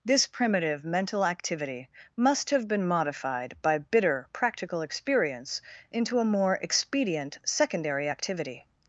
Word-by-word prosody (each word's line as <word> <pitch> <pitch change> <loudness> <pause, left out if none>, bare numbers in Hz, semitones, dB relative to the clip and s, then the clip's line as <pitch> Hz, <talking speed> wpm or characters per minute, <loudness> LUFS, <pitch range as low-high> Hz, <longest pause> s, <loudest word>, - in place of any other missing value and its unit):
This 260 +3 +6
primitive 175 - 0
mental 185 +4 -1
activity 150 -8 -3 0.3
must 270 +4 +3
have 275 -6 +2
been 205 -4 0
modified 140 -7 -2
by 155 -1 +3
bitter 145 - +2
practical 185 -8 -2
experience 145 - -1 0.3
into 235 +2 0
a 235 - +3
more 195 -3 +3
expedient 165 - 0
secondary 155 - +1
activity. 145 -3 -5
175 Hz, 120 wpm, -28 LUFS, 145-225 Hz, 0.3 s, This